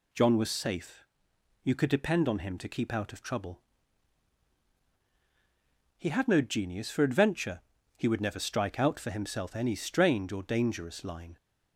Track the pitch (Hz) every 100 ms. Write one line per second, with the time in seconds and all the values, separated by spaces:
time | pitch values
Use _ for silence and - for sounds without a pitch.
0 | _ - 120 113 110 - 123 90 - -
1 | _ _ _ _ _ _ - 131 143 139
2 | 147 170 135 107 95 90 - - 120 113
3 | 98 107 - 120 92 90 _ _ _ _
4 | _ _ _ _ _ _ _ _ _ _
5 | _ _ _ _ _ _ _ _ _ _
6 | 170 175 262 170 120 113 92 90 113 -
7 | 143 123 214 175 - 87 _ _ _ _
8 | 120 110 104 95 - - 101 - 139 156
9 | 123 104 101 110 90 110 123 101 - -
10 | 185 113 92 98 95 117 120 104 85 -
11 | 95 85 85 85 _ _ _